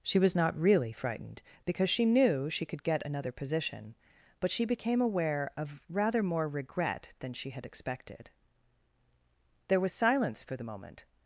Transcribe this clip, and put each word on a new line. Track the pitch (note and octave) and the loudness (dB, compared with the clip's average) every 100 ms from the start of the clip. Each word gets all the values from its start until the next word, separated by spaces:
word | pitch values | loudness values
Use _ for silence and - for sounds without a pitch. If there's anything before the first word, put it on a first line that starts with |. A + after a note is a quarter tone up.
She | - F#3+ | 2 4
was | F#3 | 4
not | F3 E3 D3+ | 4 0 2
really | F3 F#3+ A#2 | 4 4 2
frightened, | A2+ B2 A2 A2 A2 - - | -4 -6 -6 -10 -14 -18 -8
because | - F3 F#3 | -6 0 0
she | - | 4
knew | A3+ A#3+ B3+ C#3 C#3+ | 4 6 6 4 -2
she | - | -4
could | D#3 D3+ | -6 -4
get | - D#3 | -2 -2
another | C#3+ C#3+ C3 | -2 -4 -4
position, | - C3+ D#3 C#3+ A2 G#2+ - _ _ _ _ | -6 -2 -2 -2 -8 -14 -18 _ _ _ _
but | F3+ | -2
she | - | 0
became | A3+ B3 A#3 A#3+ | 0 0 2 2
aware | A#3+ F#3+ D#3+ D3 C#3+ | 2 2 0 0 -4
of | - D3 C#3+ - | -6 -8 -10 -6
rather | F3+ G#3+ A#3+ | -2 0 2
more | F#3+ E3 D#3 | 0 0 0
regret | C#3+ C3 - D#3 - - - | -4 -4 -2 -2 -2 -10 -12
than | C3 | -10
she | A#2+ C#3 | -8 -8
had | B2+ | -8
expected. | B2+ - - B2+ - - - _ _ _ _ _ _ _ _ _ _ _ _ _ - | -10 -8 -8 -8 -10 -16 -18 _ _ _ _ _ _ _ _ _ _ _ _ _ 0
There | F#3+ | 2
was | F#3 | 2
silence | - A#3 C4+ F3 A2 | 2 2 4 0 -2
for | - | -8
the | C3 | -8
moment. | A#2 G#2 F#2 - - _ | -8 -10 -12 -16 -20 _